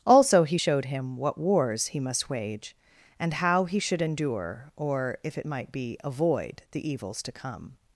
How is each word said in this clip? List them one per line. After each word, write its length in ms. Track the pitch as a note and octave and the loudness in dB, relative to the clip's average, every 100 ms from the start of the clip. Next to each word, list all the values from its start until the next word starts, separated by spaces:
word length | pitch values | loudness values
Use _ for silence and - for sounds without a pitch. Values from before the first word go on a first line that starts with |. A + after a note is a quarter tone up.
Also 380 | - C4 C4+ F#3 | 10 8 10 6
he 140 | D3+ | 6
showed 340 | E3+ - C#3+ C3 | 2 2 0 0
him 300 | C#3 C3 B2+ | -6 -6 -4
what 220 | C#3 - | -4 -2
wars 500 | E3 G3 B2+ A2 - | 0 2 2 0 -4
he 120 | D3 | -4
must 280 | C3 B2 - | -4 -4 -4
wage, 480 | C3 G#2 G#2 - _ _ _ _ _ | -6 -6 -8 -12 _ _ _ _ _
and 160 | E3 | -4
how 300 | D3+ F3 F3+ | 0 2 2
he 140 | F3+ G3+ | 2 -2
should 240 | - F3 | -2 0
endure, 680 | D#3+ D3+ D3 A2 E2+ A2+ C3 - | 0 0 -2 -2 -6 -8 -14 -8
or, 400 | D3 C3+ C3 - | -4 -2 -4 -6
if 160 | D#3 C#3+ | -8 -8
it 80 | D3+ | -8
might 260 | C#3 G2+ | -8 -8
be, 240 | C#3 B2 - | -8 -8 -6
avoid 580 | C#3+ B2+ E3+ B2+ C#2 - _ | -8 0 0 0 -4 -12 _
the 160 | - D#3 | -8 -6
evils 340 | C3+ F#2+ A2 | -6 -8 -8
to 100 | - | -10
come. 440 | - C3+ G2 E2 C3 _ | -10 -12 -10 -14 -20 _